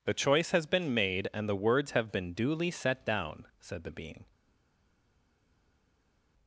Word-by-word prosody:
"The - - -1
choice 145 +4 +3
has 175 -4 +2
been 160 -5 0
made 95 -3 +1
and 105 -1 -5
the 100 - 0
words 120 +8 +2
have 115 -3 0
been 90 -3 -4
duly 160 - -1
set 130 -4 -2
down," 105 -8 -3
said - - -11
the - - -10
Being. - - -14
120 Hz, 150 wpm, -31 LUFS, 105-150 Hz, -, choice